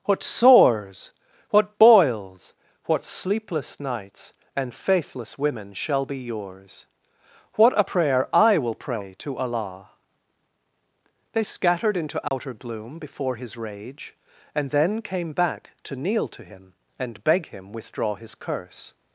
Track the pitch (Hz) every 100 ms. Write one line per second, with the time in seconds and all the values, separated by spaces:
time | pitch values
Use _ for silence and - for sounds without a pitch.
0 | - 196 - - 247 240 143 110 101 101
1 | - _ _ _ _ 208 196 _ 226 220
2 | 147 113 95 95 - _ _ _ - 151
3 | - - 185 214 - 160 - - 143 117
4 | 98 - - _ _ - 127 - - 185
5 | - 127 113 - 147 120 101 98 - 139
6 | 131 135 123 110 98 95 98 - - _
7 | _ _ _ _ _ - 226 - 190 190
8 | 151 131 - 170 226 185 120 110 - 117
9 | 98 92 147 120 127 117 101 92 95 _
10 | _ _ _ _ _ _ _ _ _ _
11 | _ _ _ 226 214 - 180 175 214 185
12 | 156 151 143 135 139 110 117 110 110 160
13 | 156 - 131 117 117 117 113 104 110 143
14 | - _ _ _ _ 147 143 143 170 220
15 | - 190 170 147 175 107 - _ - 127
16 | 156 226 139 - 90 95 95 _ _ _
17 | 127 104 151 185 - 98 95 113 - -
18 | 110 98 113 - - 135 90 - - _
19 | _